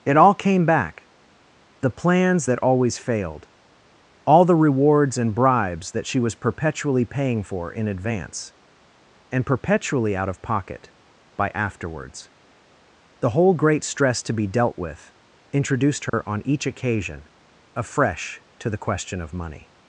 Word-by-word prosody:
It 140 +2 +3
all 195 +6 +10
came 190 -3 +2
back 160 -2 0 0.7
the 130 -2 +1
plans 180 +1 +2
that 125 -2 0
always 125 -3 +2
failed, 100 - -5 0.8
all 160 +6 +9
the 180 0 +5
rewards 145 -3 +4
and 115 -4 -1
bribes 110 -9 +1
that 115 - -5
she 135 - -1
was 115 -4 -1
perpetually 135 0 -1
paying 120 -5 -3
for 90 -3 -8
in 110 -1 -5
advance 100 -2 -6 0.8
and 130 0 -2
perpetually 135 - 0
out 95 +1 -3
of 90 - -9
pocket - - -6 0.5
by - - 0
afterwards 80 -7 -8 0.9
the - - +1
whole 180 +4 +5
great 155 -1 +2
stress 130 -4 +1
to 125 - -5
be 110 -2 -2
dealt 120 +4 0
with 85 -4 -11 0.4
introduced 140 0 0
her 115 -5 -4
on 105 0 -4
each 140 +1 -1
occasion 100 - -4 0.5
afresh - - -2 0.2
to - - -5
the - - -7
question 95 -3 -5
of 85 - -12
money. 85 -4 -12
125 Hz, 145 wpm, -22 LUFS, 100-145 Hz, 0.9 s, all